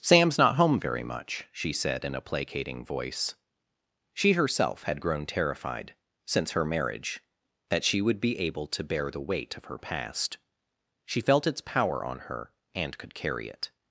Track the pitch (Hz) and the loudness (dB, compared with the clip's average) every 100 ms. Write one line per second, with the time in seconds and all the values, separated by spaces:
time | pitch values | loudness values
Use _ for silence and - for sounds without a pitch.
0 | - 175 170 143 131 131 170 123 71 60 | 8 8 8 6 6 8 6 6 0 -4
1 | 60 62 - - - - 80 73 73 65 | -4 -8 -8 -10 -10 -6 -4 0 0 0
2 | 71 65 - 73 69 71 67 62 62 67 | -2 -6 -4 -4 -2 -4 -6 -8 -6 -6
3 | 64 - - - _ _ _ _ _ _ | -4 -4 -6 -6 _ _ _ _ _ _
4 | _ - 202 175 143 - 78 - - 73 | _ 2 4 6 2 2 0 0 -4 -2
5 | 85 76 73 - 76 - 69 58 - - | 0 -2 -2 0 0 -2 -6 -6 -10 -18
6 | _ _ - - 80 - 78 82 64 55 | _ _ -2 -2 0 0 0 0 0 -4
7 | - - _ _ _ _ _ 85 - 101 | -8 -10 _ _ _ _ _ 0 2 2
8 | 104 104 120 120 85 76 76 - 78 80 | 2 2 0 0 -2 -2 -6 -6 -2 -2
9 | 71 71 73 87 60 - - 64 - 78 | -2 -6 -4 -4 -4 -12 -12 -12 -6 -6
10 | 57 - - - _ _ _ _ _ _ | -6 -6 -6 -8 _ _ _ _ _ _
11 | - - 117 143 160 - - 139 101 69 | -6 -2 4 4 4 -4 -4 0 0 0
12 | 64 64 - 60 57 _ _ - 73 - | -4 -8 -8 -10 -10 _ _ -6 -6 -8
13 | - - 78 60 55 - - _ _ | -14 -6 -4 -4 -8 -10 -12 _ _